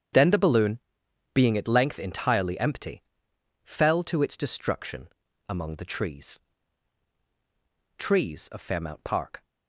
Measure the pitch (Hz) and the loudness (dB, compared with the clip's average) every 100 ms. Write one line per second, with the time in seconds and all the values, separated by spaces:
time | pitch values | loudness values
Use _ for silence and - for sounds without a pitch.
0 | _ 131 156 185 180 117 104 110 _ _ | _ 4 6 6 4 4 2 -2 _ _
1 | _ _ _ - 123 107 101 120 143 - | _ _ _ 2 4 2 2 2 2 -2
2 | 95 - - 113 90 90 127 147 - - | -8 -4 0 2 0 -2 -2 -2 -10 -12
3 | _ _ _ _ _ _ _ - 156 165 | _ _ _ _ _ _ _ 0 2 2
4 | 170 160 143 - 147 - - - - - | 0 0 0 -2 -4 -2 -2 -4 -8 -12
5 | 69 _ _ _ - 92 80 78 90 - | -14 _ _ _ -8 -6 -6 -8 -10 -4
6 | 98 71 - - _ _ _ _ _ _ | -6 -6 -12 -12 _ _ _ _ _ _
7 | _ _ _ _ _ _ _ _ _ - | _ _ _ _ _ _ _ _ _ -12
8 | - 196 104 76 - - - 90 80 73 | 0 0 0 -6 -8 -8 -6 -6 -4 -10
9 | - 98 71 - _ _ | -4 -4 -4 -16 _ _